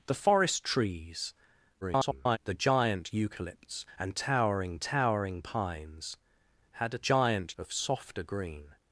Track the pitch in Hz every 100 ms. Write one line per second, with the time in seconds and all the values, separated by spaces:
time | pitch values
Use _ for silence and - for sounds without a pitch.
0 | - 135 - 202 180 - - 135 104 87
1 | 82 82 - _ _ _ _ _ 95 135
2 | 135 135 127 113 - 90 139 131 117 95
3 | 85 107 107 - 87 - - - - -
4 | 95 95 - 135 110 98 92 85 - 143
5 | 123 104 98 90 - 117 92 80 78 80
6 | - - _ _ _ _ _ - 117 120
7 | - 135 123 104 85 - 82 - - 135
8 | - - 87 101 90 76 71 - _